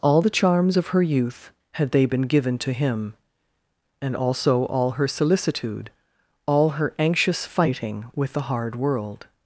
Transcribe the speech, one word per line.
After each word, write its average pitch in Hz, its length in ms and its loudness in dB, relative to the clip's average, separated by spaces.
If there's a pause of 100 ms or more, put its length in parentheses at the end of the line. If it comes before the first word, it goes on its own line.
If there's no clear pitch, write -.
All 147 180 4
the 208 100 2
charms 180 480 2
of 170 100 0
her 185 140 2
youth 131 500 -2 (220)
had 139 180 -2
they 135 140 4
been 127 180 0
given 127 360 2
to 131 140 -4
him, 113 420 -2 (840)
and 131 140 -4
also 127 500 2
all 127 260 0
her 135 160 -2
solicitude, 123 840 -2 (540)
all 147 260 4
her 147 260 -4
anxious 165 480 0
fighting 117 600 -2 (100)
with 139 180 -2
the 147 100 -2
hard 117 320 -4
world? 120 520 -4 (180)